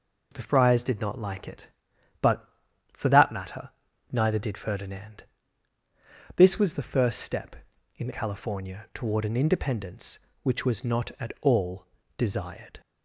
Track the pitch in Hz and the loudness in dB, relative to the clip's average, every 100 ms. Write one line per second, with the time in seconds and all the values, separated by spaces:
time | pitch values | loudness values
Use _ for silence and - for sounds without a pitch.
0 | _ _ _ - - 139 123 120 127 104 | _ _ _ -14 2 4 6 4 0 -2
1 | 104 123 104 95 - - - _ _ _ | -4 -4 -6 -8 -10 -16 -20 _ _ _
2 | _ _ 135 131 _ _ _ _ _ - | _ _ 2 2 _ _ _ _ _ -4
3 | 131 139 151 110 90 - - _ _ _ | 4 6 6 0 -10 -12 -14 _ _ _
4 | _ 120 110 107 107 98 - 98 98 98 | _ 0 0 0 -4 -6 -6 -4 -6 -10
5 | 104 104 - _ _ _ _ _ _ _ | -12 -18 -20 _ _ _ _ _ _ _
6 | _ - - - 185 - 196 - - 135 | _ -20 -12 6 6 8 0 0 -2 2
7 | 123 - - 117 - - - _ _ _ | 2 0 -4 -6 -8 -20 -20 _ _ _
8 | 117 - 110 98 - 98 95 92 - - | -8 -4 -6 -4 -6 -6 -8 -12 -14 -6
9 | 117 107 107 117 151 165 143 117 92 98 | -2 0 0 2 2 2 0 -4 -6 -10
10 | - - _ _ 127 123 127 113 120 117 | -10 -10 _ _ -2 0 0 -2 -2 -2
11 | 117 - 113 - - 117 90 95 _ _ | -4 -8 -10 -2 2 2 0 -8 _ _
12 | _ - 113 98 87 - - - _ _ | _ -4 -2 -2 -6 -12 -18 -20 _ _